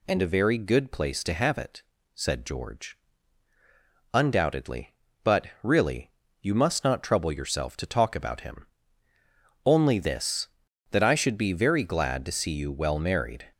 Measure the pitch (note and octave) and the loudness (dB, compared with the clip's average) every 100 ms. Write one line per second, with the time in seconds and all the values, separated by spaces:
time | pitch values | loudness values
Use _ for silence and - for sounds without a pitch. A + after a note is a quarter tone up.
0 | - F#3 F#2 F#2+ G#2 A#2 G#2 B2 C3+ - | -2 -2 2 2 2 0 2 2 2 -4
1 | D2 C2+ - E2 B2+ - - - _ _ | -4 -2 -6 0 0 -2 -8 -16 _ _
2 | _ - - C2 A#1 C2 A1+ A1+ - - | _ -6 -4 -4 -6 -8 -8 -12 -16 -18
3 | _ _ _ _ _ _ _ _ _ _ | _ _ _ _ _ _ _ _ _ _
4 | _ A#2+ C#3+ G#2 D#2 C#2 C2 B1 - _ | _ 2 4 4 2 -2 -6 -10 -10 _
5 | _ _ - G2+ - - A2 D#3+ E2 B1 | _ _ 2 2 0 -8 2 2 2 -2
6 | - _ _ _ F#2+ G#2 D3+ - C3+ B2 | -12 _ _ _ -2 2 2 2 0 0
7 | - G#2 D#2+ C#2+ C2+ - B1+ - - A#2+ | 2 0 2 -4 -6 -6 -6 -8 -4 2
8 | A2+ - A#1+ A1+ - - - _ _ _ | 2 0 -8 -8 -12 -16 -20 _ _ _
9 | _ _ _ _ _ _ - D#3+ D3+ G#2+ | _ _ _ _ _ _ 4 6 6 2
10 | D#2 A#1+ - - - _ _ _ _ G2+ | 0 -4 -4 -6 -8 _ _ _ _ 2
11 | G#2+ D3 C3+ G#2 G#2 F2 B2 E3 F#2+ E2+ | 4 4 0 0 -2 2 2 2 0 -2
12 | C#2 C2+ C2 - - D2+ C#2+ C#2 D#2 D2+ | 0 -2 -6 -6 -4 -4 -4 -2 -2 0
13 | E2+ F#2 A#1 A#1 - | 0 0 -2 -10 -18